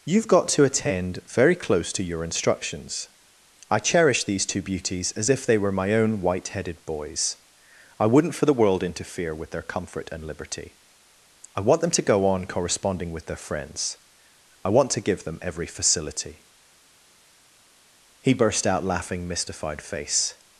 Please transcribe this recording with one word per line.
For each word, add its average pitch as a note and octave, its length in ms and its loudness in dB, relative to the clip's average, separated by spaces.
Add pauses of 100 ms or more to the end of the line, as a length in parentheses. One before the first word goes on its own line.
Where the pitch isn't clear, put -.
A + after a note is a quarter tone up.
"You've G#3+ 240 2
got F3+ 220 6
to - 140 4
attend F#2 640 0
very D3+ 280 4
close F#2+ 380 0
to - 80 -4
your E2+ 220 -4
instructions, - 840 -4 (600)
I G#2+ 80 2
cherish D3+ 460 2
these G2 240 -2
two G2 160 -4
beauties F#2 500 -4
as G#2+ 160 -2
if C3 180 2
they A2+ 120 4
were G2+ 140 0
my F#2+ 200 0
own A2 300 2
white F2+ 260 0
headed F2+ 380 -8
boys. D2+ 500 -6 (640)
I G#2+ 60 4
wouldn't D3 280 6
for - 120 0
the D3 80 6
world G2+ 280 4
interfere F2 540 -6
with D#2 140 -10
their E2 120 -6
comfort - 480 -8
and D#2+ 160 -10
liberty. D2+ 520 -12 (760)
I G2+ 60 -2
want C3+ 220 4
them E3 80 0
to - 120 0
go G2+ 240 4
on F#2 200 2
corresponding F2 680 -2
with D#2+ 140 -10
their D2+ 100 -6
friends. - 600 -8 (680)
I F#2 60 0
want B2 220 6
to A2 100 -2
give F#2+ 220 -2
them E2 180 -8
every E2+ 240 -6
facility." - 800 -4 (1700)
He C3 120 4
burst A#2 320 2
out F#2 200 2
laughing F2+ 420 -4
mystified E2+ 560 -6
face. - 540 -4 (240)